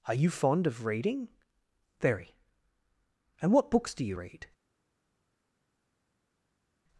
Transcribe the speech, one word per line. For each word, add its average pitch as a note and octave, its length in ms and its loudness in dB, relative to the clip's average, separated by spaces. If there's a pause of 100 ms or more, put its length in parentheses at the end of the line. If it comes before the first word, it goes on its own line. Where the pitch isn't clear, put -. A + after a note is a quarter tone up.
"Are A2+ 100 -2
you D#3 160 2
fond D#3 340 0
of A#2 220 -2
reading?" G#3+ 420 -4 (680)
"Very." G#2+ 340 -2 (1040)
"And F3+ 140 2
what C#4 180 4
books - 240 0
do C3 120 -4
you G2 100 -4
read?" F2 360 -12 (2500)